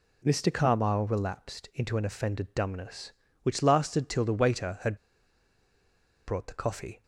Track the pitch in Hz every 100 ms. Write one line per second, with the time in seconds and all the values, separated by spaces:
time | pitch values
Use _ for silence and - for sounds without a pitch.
0 | _ _ 143 143 165 - 139 113 107 104
1 | 107 107 98 - - - - - 113 113
2 | 101 - 107 101 98 - 98 92 85 -
3 | - _ _ _ 131 - 139 147 147 156
4 | 131 - 113 107 123 120 92 95 117 104
5 | _ _ _ _ _ _ _ _ _ _
6 | _ _ - 95 - - 117 - - -